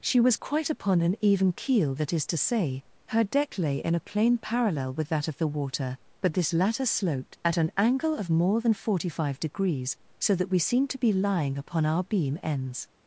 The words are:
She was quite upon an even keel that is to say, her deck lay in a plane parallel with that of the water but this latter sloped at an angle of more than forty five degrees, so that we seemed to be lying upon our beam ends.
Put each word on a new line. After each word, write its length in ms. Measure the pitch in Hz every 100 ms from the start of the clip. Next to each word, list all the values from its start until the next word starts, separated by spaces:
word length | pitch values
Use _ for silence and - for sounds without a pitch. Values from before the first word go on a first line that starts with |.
She 160 | - 247
was 160 | 240
quite 360 | - - 302 311
upon 300 | - 196 180
an 140 | 170 185
even 320 | 208 196 190
keel 400 | - - 247 147
that 160 | 135 151
is 140 | 165 -
to 100 | 165
say, 460 | - 233 156 131 - - -
her 140 | 226
deck 360 | 208 285 294 -
lay 180 | 156 139
in 160 | 170
a 60 | 170
plane 400 | - 208 233 240
parallel 560 | - 240 226 147 131
with 140 | 131 151
that 180 | 156 151
of 100 | 143
the 100 | 156
water 500 | 147 139 - 131 131 - -
but 140 | 180
this 180 | 180 160
latter 320 | 165 196 220
sloped 540 | 262 - 185 135 - - 170
at 100 | 170
an 160 | 160 -
angle 360 | 226 262 320
of 140 | 302 175
more 320 | 165 175 220
than 140 | 233
forty 340 | 214 - 185 180
five 320 | - 147 135
degrees, 560 | 160 - 196 139 127 - - _
so 160 | -
that 160 | 180 -
we 80 | 185
seemed 320 | - 247 269
to 80 | 269
be 160 | 233
lying 420 | 190 202 185 139 139
upon 300 | - 165 156
our 180 | 160
beam 380 | 185 208 139 156
ends. 460 | 165 139 131 127 - _